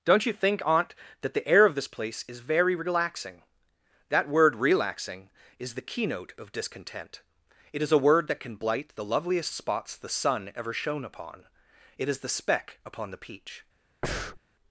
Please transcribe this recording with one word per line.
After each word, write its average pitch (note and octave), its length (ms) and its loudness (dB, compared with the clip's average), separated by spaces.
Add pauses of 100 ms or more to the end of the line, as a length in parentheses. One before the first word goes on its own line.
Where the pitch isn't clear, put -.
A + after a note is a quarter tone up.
Don't G3+ 220 4
you A3+ 80 0
think, G3+ 320 0
aunt, D#3+ 300 0 (260)
that - 120 -4
the - 140 -2
air F#3+ 180 8
of E3 100 2
this C3+ 120 -4
place - 400 -8
is B2 120 -12
very E3 360 2
relaxing?" E3 680 -4 (640)
That D#3+ 180 2
word D3+ 280 6
relaxing G#2 760 0 (300)
is B2 160 -10
the - 120 -8
keynote A#2+ 520 -4
of G#2 120 -14
discontent. - 720 -10 (500)
It D3 120 -2
is D3 80 0
a D3 100 8
word D3+ 260 6
that D3 120 -4
can A#2 160 -10
blight A2 400 -2
the G#2+ 100 -6
loveliest D#3+ 480 0
spots - 420 -4
the - 140 -12
sun G#2 460 -2
ever A#2 180 -6
shone D3 320 -4
upon. F2+ 400 -14 (540)
It C3 100 -2
is C#3 120 -2
the B3+ 80 -6
speck - 540 -2
upon G#2+ 280 -10
the F#2 60 -10
peach. - 460 -16 (1080)